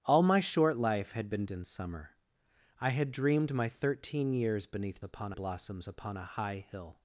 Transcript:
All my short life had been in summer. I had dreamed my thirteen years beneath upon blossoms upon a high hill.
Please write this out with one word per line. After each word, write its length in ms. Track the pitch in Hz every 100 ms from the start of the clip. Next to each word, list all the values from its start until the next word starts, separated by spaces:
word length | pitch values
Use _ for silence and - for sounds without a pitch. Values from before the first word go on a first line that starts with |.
All 180 | - 151
my 160 | 180 196
short 380 | 185 - 156 120
life 340 | 113 107 101
had 180 | 113 104
been 160 | 104 98
in 140 | 92
summer. 480 | 90 - 90 82 76 _ _ _ _ _ _ _
I 80 | 127
had 200 | 131 143
dreamed 400 | 131 139 151 151
my 160 | 135 113
thirteen 640 | - 139 135 - 147 135
years 340 | 127 113 107 -
beneath 360 | 101 98 -
upon 280 | 98 - 104
blossoms 580 | 95 95 90 - 95 90
upon 280 | - 107 98
a 80 |
high 400 | 90 - 104 98 -
hill. 280 | 98 85 -